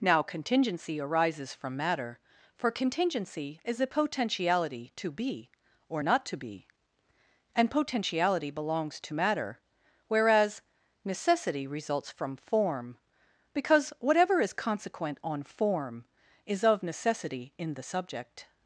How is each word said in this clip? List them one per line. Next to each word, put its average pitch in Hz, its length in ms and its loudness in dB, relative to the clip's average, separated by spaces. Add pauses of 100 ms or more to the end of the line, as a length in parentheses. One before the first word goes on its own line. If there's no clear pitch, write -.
Now 165 200 6
contingency 175 760 0
arises 151 540 0
from 131 240 -8
matter, 143 400 -2 (400)
for 233 140 0
contingency 240 920 -2
is 233 160 -4
a 262 60 2
potentiality 180 1080 0
to 170 160 -6
be 147 380 -6 (380)
or 151 160 -4
not 170 260 2
to 160 100 -6
be, 110 300 -12 (840)
and 233 160 4
potentiality 185 800 0
belongs 156 520 -4
to - 140 -8
matter; 156 460 -2 (480)
whereas 220 540 4 (420)
necessity 185 640 0
results 147 440 -4
from 135 260 -6
form, 139 600 -2 (560)
because 294 440 4
whatever 339 400 4
is 214 140 2
consequent - 720 -4
on 147 180 -4
form 139 640 -2 (400)
is 196 180 -2
of 220 200 6
necessity 160 720 -4
in 160 160 -4
the 131 100 -8
subject. - 680 -8 (160)